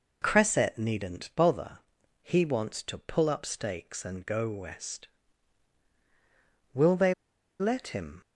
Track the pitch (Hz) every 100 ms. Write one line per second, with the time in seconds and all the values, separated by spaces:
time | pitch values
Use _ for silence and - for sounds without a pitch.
0 | _ _ - 208 214 - 107 - 110 107
1 | 95 90 - - 170 107 - - _ _
2 | _ _ - 180 160 120 107 - - 101
3 | - - 156 143 - - 110 87 _ -
4 | - 92 90 107 113 104 87 - - -
5 | - _ _ _ _ _ _ _ _ _
6 | _ _ _ _ _ _ _ 127 160 185
7 | 190 185 _ _ _ - 202 254 - 101
8 | 78 85 _